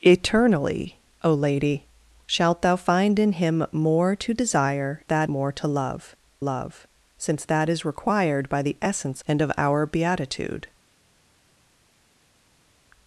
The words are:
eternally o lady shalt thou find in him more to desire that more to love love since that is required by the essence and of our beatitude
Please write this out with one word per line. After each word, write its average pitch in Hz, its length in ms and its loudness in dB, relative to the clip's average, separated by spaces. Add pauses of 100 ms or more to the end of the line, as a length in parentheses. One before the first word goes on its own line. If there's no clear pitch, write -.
eternally 185 920 4 (260)
o 165 80 4
lady 143 540 0 (400)
shalt 170 380 0
thou 180 120 4
find 190 440 2
in 214 140 2
him 160 400 0
more 160 420 2
to - 180 -6
desire 139 720 -2
that 156 260 0
more 139 240 -2
to - 160 -6
love 139 480 -6 (220)
love 131 480 -8 (300)
since - 260 -4
that 156 260 0
is 165 160 -4
required 151 640 -2
by 143 140 -2
the 143 180 -2
essence 143 440 -4
and 147 140 0
of 147 160 0
our 147 280 0
beatitude 165 840 -4 (2500)